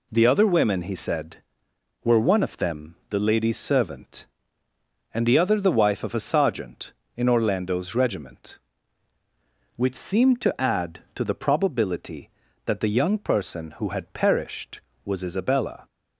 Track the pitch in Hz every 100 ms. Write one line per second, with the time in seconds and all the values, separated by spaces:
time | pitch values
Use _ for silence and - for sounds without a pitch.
0 | _ 110 117 147 214 175 120 92 87 95
1 | - 82 80 - _ _ _ _ _ _
2 | 117 117 123 214 151 - 90 76 78 -
3 | _ 101 104 110 113 110 - 139 95 67
4 | - - - _ _ _ _ _ _ _
5 | _ 113 117 135 180 214 185 123 104 101
6 | 101 113 - 156 135 - 64 - - _
7 | _ - 123 120 110 95 90 90 90 120
8 | 127 95 65 64 - - _ _ _ _
9 | _ _ _ _ _ _ _ - 127 -
10 | - 208 262 247 196 - 120 101 85 85
11 | _ - 104 101 - 151 185 123 98 87
12 | - 78 - _ _ _ - 101 107 110
13 | 160 208 - 113 - 87 80 - 104 98
14 | - - 202 120 73 - - - _ _
15 | 101 95 90 92 92 135 85 - - _
16 | _